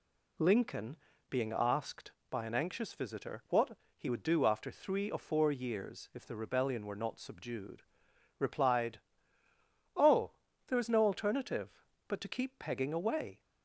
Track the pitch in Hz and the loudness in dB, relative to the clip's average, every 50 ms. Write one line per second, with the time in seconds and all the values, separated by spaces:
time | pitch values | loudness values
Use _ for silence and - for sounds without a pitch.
0 | _ _ _ _ _ _ _ - 151 170 208 240 226 - - 117 104 117 156 _ | _ _ _ _ _ _ _ 0 4 4 4 4 2 0 -4 -6 -6 -8 -10 _
1 | _ _ _ _ _ _ - 127 110 110 101 - 117 123 127 151 - - - - | _ _ _ _ _ _ -2 0 0 0 0 0 2 2 2 0 -2 -6 -14 -14
2 | - - _ _ _ _ - 123 113 110 113 123 156 180 - - 135 - - - | -18 -20 _ _ _ _ -6 -6 -4 -2 -2 -2 -2 -2 -4 -8 -8 -8 -6 -8
3 | 135 101 110 104 - 117 110 110 _ _ - 202 262 - 226 _ _ _ _ _ | -6 -6 -6 -8 -8 -8 -10 -10 _ _ 2 2 2 2 -4 _ _ _ _ _
4 | - - 123 110 - 156 170 160 135 110 107 - - 131 - - - - 190 196 | -4 -2 -2 0 0 2 2 4 4 4 4 2 -4 -12 -12 -10 -6 -4 -2 -2
5 | 202 214 - 143 - - 156 156 156 151 147 123 127 120 113 98 101 101 101 - | -2 -2 -4 -6 -4 -2 0 2 2 2 2 0 -2 -4 -2 -4 -4 -8 -10 -14
6 | - - _ 123 - - 123 107 110 98 131 127 131 139 127 113 104 104 101 101 | -16 -14 _ -16 -12 -10 -8 -8 -4 0 0 0 2 2 0 -2 -4 -6 -4 -2
7 | 113 113 - - - - - - - 120 120 110 95 110 113 - - _ _ _ | -4 -4 -4 -6 -14 -14 -14 -12 -8 -8 -6 -6 -8 -10 -14 -16 -20 _ _ _
8 | _ _ _ _ _ _ _ _ 143 127 - - 139 127 123 120 117 117 110 - | _ _ _ _ _ _ _ _ -2 -2 0 2 2 4 4 2 0 -2 -6 -10
9 | _ _ _ _ _ _ _ _ _ _ _ _ _ _ _ _ _ _ _ 370 | _ _ _ _ _ _ _ _ _ _ _ _ _ _ _ _ _ _ _ 6
10 | 285 302 240 135 98 - _ _ _ _ _ _ _ - 262 247 226 226 226 220 | 6 8 8 6 2 -2 _ _ _ _ _ _ _ -2 0 0 2 4 4 6
11 | 220 208 190 - - 208 226 277 - - 147 107 95 92 _ _ _ _ _ _ | 6 4 2 2 0 0 0 0 -2 -2 -4 -4 -4 -6 _ _ _ _ _ _
12 | _ _ - - - 190 - - 254 262 _ _ - 165 135 - 131 139 156 170 | _ _ -6 -6 -6 -6 -4 -4 -4 -4 _ _ -4 -4 -2 -2 -2 -2 -2 0
13 | 185 220 285 311 - 101 95 _ _ _ _ _ | 0 0 -2 -2 -4 -8 -12 _ _ _ _ _